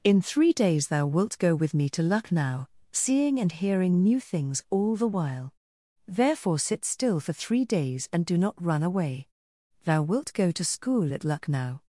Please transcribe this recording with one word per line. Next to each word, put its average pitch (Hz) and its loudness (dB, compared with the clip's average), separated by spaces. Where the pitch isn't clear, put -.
"In 202 6
three 311 2
days 170 2
thou 147 0
wilt 170 0
go 175 2
with 156 0
me 143 2
to - -4
Lucknow, 165 0
seeing 277 0
and 180 0
hearing 185 2
new 226 4
things 139 -6
all 208 0
the 220 0
while. 139 -4
Therefore 202 0
sit - -4
still 214 0
for 165 -4
three 247 -2
days 135 -2
and 170 0
do 175 0
not 190 0
run 170 0
away. 160 -2
Thou 156 2
wilt 202 -2
go 185 2
to 165 -4
school 208 0
at 139 -6
Lucknow." 143 -2